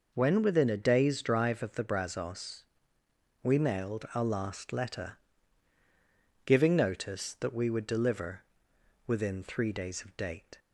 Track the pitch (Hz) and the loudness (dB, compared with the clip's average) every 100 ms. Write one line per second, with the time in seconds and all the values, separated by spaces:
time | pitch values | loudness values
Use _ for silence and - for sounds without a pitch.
0 | _ - 131 202 214 165 127 104 123 123 | _ 0 4 4 4 4 4 2 4 6
1 | 139 135 - 113 117 117 113 - 107 101 | 4 0 0 2 2 -2 -6 -6 -2 -2
2 | 90 - 87 90 - - _ _ _ _ | -2 -6 -6 -8 -12 -14 _ _ _ _
3 | _ _ _ _ - 143 151 95 95 110 | _ _ _ _ 2 2 2 -2 -4 -8
4 | - 123 117 101 98 - - 123 123 - | -6 -2 0 0 -4 -8 -8 -6 -4 -6
5 | 87 - _ _ _ _ _ _ _ _ | -10 -12 _ _ _ _ _ _ _ _
6 | _ _ _ _ - 131 156 175 101 92 | _ _ _ _ 4 6 6 4 2 -2
7 | - 95 - - 123 120 120 113 107 113 | -8 -8 -10 -6 -6 -2 -2 -2 -2 0
8 | 123 107 85 92 _ _ _ _ _ _ | 0 -2 -8 -10 _ _ _ _ _ _
9 | - 113 104 95 92 - 110 98 92 90 | -4 -2 -2 -4 -6 -2 -2 -2 -6 -8
10 | 98 - 92 85 _ - _ | -12 -8 -6 -6 _ -20 _